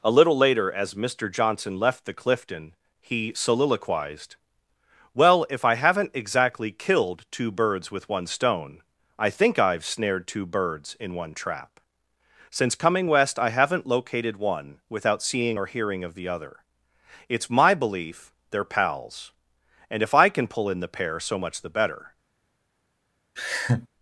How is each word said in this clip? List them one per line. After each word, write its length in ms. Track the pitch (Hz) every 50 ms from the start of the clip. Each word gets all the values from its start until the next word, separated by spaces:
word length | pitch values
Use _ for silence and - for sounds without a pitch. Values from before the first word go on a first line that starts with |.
| -
A 80 | 110
little 260 | 117 139 165 165 151
later, 340 | 131 135 135 127 113 98 95
as 240 | - 98 101 95 98
Mister 340 | 101 113 123 - - 113 101
Johnson 500 | 92 - 113 110 107 - - 104 95 92
left 260 | 110 127 127 - _
the 80 | - 90
Clifton, 600 | - - 127 127 - - - 95 80 78 78 _ _ _ _ _ _
he 340 | _ _ 123 117 110 110 -
soliloquized, 1000 | - - - 117 120 143 143 123 101 - - 87 78 73 73 76 - - _ - _ _ _ _ _ _ _ _ _ _ _ _ _ _ _ _
"Well, 320 | 123 156 175 180 175 156
if 160 | - 135 120 -
I 120 | 120 117
haven't 340 | 113 135 170 185 202 202 - -
exactly 560 | 135 110 98 - 127 127 123 - - 113 110
killed 540 | - - - - 190 156 104 90 90 - - _
two 220 | - - 123 113
birds 400 | 98 101 113 107 98 92 85 -
with 180 | 104 95 - -
one 160 | 104 92 90
stone, 560 | 85 - - 127 123 107 85 76 69 - - _ _ _ _ _ _ _ -
I 100 | 107 104
think 300 | - - 196 240 220 -
I've 260 | 104 92 87 82 -
snared 420 | - - - 110 101 95 92 87
two 200 | - - 107 98
birds 480 | 87 85 101 92 85 80 76 73 - - _
in 140 | 113 92 90
one 220 | 87 85 80 78
trap. 440 | - - 87 80 67 64 _ _ _ _ _ _ _ _ _ _ _ _ _ _ _ - _
Since 260 | - - 131 123 -
coming 340 | _ - 165 180 190 185 170
West 320 | 151 139 139 - - -
I 100 | 123 113
haven't 380 | 110 127 139 143 180 180 - 131
located 480 | 120 127 120 - - 120 117 117 104
one 420 | 98 104 101 90 76 71 71 71 _ _ _
without 340 | 113 104 - 110 104 104
seeing 360 | - - - 127 117 120 113
or 120 | 101 98
hearing 360 | - - 120 110 104 98 92 90
of 120 | 85 82
the 120 | 92 87
other; 380 | 90 87 82 76 69 - _ _ _ _ _ _ _ _ _ _ _ - - - _
it's 200 | 117 113 - -
my 240 | 117 127 151 180 202
belief 600 | 160 131 107 98 90 85 80 87 - - - _ _ _ _
they're 140 | - 101 101
'pals,' 680 | _ - 104 98 82 71 67 120 - - - - - _ _ _ _ _ _ _ _ _ _ _ _
and 140 | 117 110 110
if 100 | - -
I 140 | 147 175
can 220 | 202 - - 123 -
pull 200 | - 117 104 101
in 120 | 95 90
the 80 | 87 -
pair, 320 | - - 92 82 80 85
so 180 | - - 110 95
much 220 | 90 82 - -
the 80 | - 87
better." 420 | 78 107 110 90 67 - - - _ _ _ _ _ _ _ _ _ _ _ _ _ _ _ _ _ _ _ _ _ _ _ _ _ - - - - - - - 131 127 - _ _ _